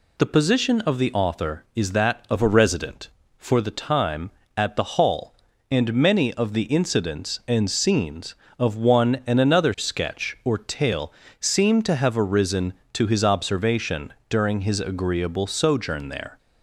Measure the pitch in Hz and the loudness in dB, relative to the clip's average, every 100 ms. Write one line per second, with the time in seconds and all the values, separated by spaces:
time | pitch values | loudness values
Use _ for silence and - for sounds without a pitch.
0 | _ - 131 156 151 247 - 233 170 127 | _ -2 2 2 4 0 2 0 0 0
1 | 127 101 92 - 80 76 _ - 95 104 | 0 2 0 -2 -6 -6 _ -4 -2 2
2 | 110 - _ 110 113 107 107 85 76 - | 0 -2 _ 0 4 6 6 2 -8 -12
3 | - _ _ _ - 123 104 - - 151 | -20 _ _ _ 0 0 0 -10 -2 0
4 | 92 78 90 _ _ - 104 - 104 - | 0 -4 -8 _ _ -4 -2 -2 -2 0
5 | 147 85 - _ _ _ _ 131 113 117 | 0 0 -8 _ _ _ _ 0 2 2
6 | 165 214 123 - 113 107 107 151 180 - | 2 2 0 -2 -2 -2 0 0 0 -2
7 | 85 76 - - - 117 101 - 185 180 | -2 -8 -10 -10 -2 0 0 0 0 0
8 | 80 76 - - _ - 120 107 117 120 | -2 -8 -16 -18 _ -2 -2 2 4 4
9 | 120 127 - 120 135 170 156 98 - - | 4 0 0 2 4 2 2 -2 -6 -4
10 | 76 - - - 127 107 - - 139 85 | -6 -6 -10 -6 -4 -4 -6 -4 -2 -2
11 | 73 - - _ - - 202 226 220 147 | -6 -14 -20 _ -4 2 2 2 2 0
12 | 131 113 98 101 92 95 90 - _ - | 0 0 2 2 2 0 -2 -6 _ -2
13 | 107 110 107 98 - 95 113 117 - 76 | 0 2 2 0 0 -2 0 -2 -4 -8
14 | 73 - _ 110 107 104 101 101 95 92 | -8 -18 _ 0 0 0 -2 -2 -4 -4
15 | 92 87 87 87 98 - 160 139 - 76 | -2 0 -2 -4 -4 -2 0 0 -4 -8
16 | 69 69 - - _ _ | -8 -12 -12 -18 _ _